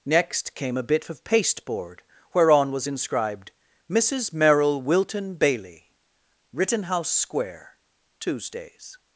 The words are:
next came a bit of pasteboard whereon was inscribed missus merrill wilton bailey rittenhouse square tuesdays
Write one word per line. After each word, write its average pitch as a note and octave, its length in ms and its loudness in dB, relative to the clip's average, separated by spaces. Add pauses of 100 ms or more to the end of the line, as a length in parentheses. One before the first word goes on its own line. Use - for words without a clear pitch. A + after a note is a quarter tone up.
next - 500 0
came B2+ 220 -4
a B2+ 60 -4
bit D3 260 0
of D#3 140 -12
pasteboard G2+ 760 -2 (320)
whereon D3+ 380 6
was C3+ 160 -4
inscribed A2+ 640 -4 (380)
missus A3+ 440 -2
merrill D3 480 4
wilton F#3+ 540 -2
bailey A2 580 -2 (600)
rittenhouse F3+ 560 -2
square F#2 680 -6 (420)
tuesdays - 800 -10 (180)